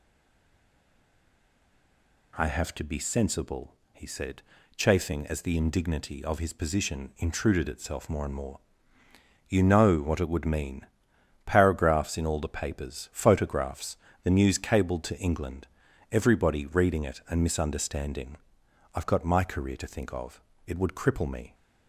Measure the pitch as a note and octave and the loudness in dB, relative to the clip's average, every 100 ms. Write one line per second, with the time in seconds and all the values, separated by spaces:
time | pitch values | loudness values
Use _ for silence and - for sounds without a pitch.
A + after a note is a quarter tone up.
0 | _ _ _ _ _ _ _ _ _ _ | _ _ _ _ _ _ _ _ _ _
1 | _ _ _ _ _ _ _ _ _ _ | _ _ _ _ _ _ _ _ _ _
2 | _ _ _ - D#2+ D2+ D#2+ - D2+ D2 | _ _ _ -2 -2 0 -4 -6 -6 -6
3 | - A#2+ G2 - C#2 C2 - _ _ - | -2 0 0 -2 -6 -10 -12 _ _ -20
4 | D#2 - C2+ - _ _ _ - - F#2+ | -14 -10 -10 -10 _ _ _ 0 4 4
5 | - D2 D2 - F#2+ E2 D#2+ F#2 E2 D2+ | 2 -6 -4 -6 -2 0 2 0 -2 -4
6 | - C#2+ D2+ D#2 D#2+ - D2+ G2+ - C#2 | -6 -10 -6 -6 -6 -6 -4 -2 -2 -6
7 | C2+ - F2 - A2+ F#2 C2+ - - C2+ | -10 -6 -4 0 2 2 0 -8 -10 -10
8 | - D2+ C#2+ C#2 C#2 C#2 _ _ _ _ | -6 -6 -4 -6 -10 -14 _ _ _ _
9 | _ - _ _ _ F#2+ F#2 G2+ A2 E2 | _ -20 _ _ _ 4 6 8 6 4
10 | C#2+ D#2+ E2 E2 D2+ D#2 C#2 C2 - _ | 0 -2 0 -2 0 -2 -4 -12 -18 _
11 | _ _ _ _ - G#2 G2 F2 E2 D#2 | _ _ _ _ 4 6 6 6 4 4
12 | - - D#2+ D#2 C#2+ - D2 D#2 C2 - | 0 -4 -2 -2 -6 -6 -8 -8 -12 -12
13 | - - A#2 F#2+ E2+ D2 C2+ C#2+ - - | -14 2 4 6 2 -2 -4 -8 -14 -14
14 | _ _ F#2 F#2+ G2+ F#2 - A2 F2+ F2 | _ _ 2 6 6 4 2 2 2 -4
15 | - E2+ F#2 D#2 C2+ C2+ - _ _ _ | -6 -4 -4 -4 -6 -12 -20 _ _ _
16 | _ A2 B2 G#2 E2+ D2 C#2+ F2 F2+ D#2+ | _ 2 4 4 2 0 0 2 2 0
17 | C#2+ - - E2+ E2+ - D2+ C#2+ - D2 | -6 -10 -4 0 2 0 -2 -4 -6 -6
18 | C#2+ C#2 B1+ D2+ _ _ _ _ _ - | -6 -8 -10 -16 _ _ _ _ _ -8
19 | - G2 E2 F2 F2+ - C2 B1+ - - | -2 -2 2 0 0 -6 -8 -10 -12 -12
20 | B1+ B1+ B1 - _ _ - E2+ F#2 - | -10 -10 -10 -16 _ _ -10 -2 -2 0
21 | - - D2+ B1+ B1 _ _ _ | -2 0 -6 -6 -14 _ _ _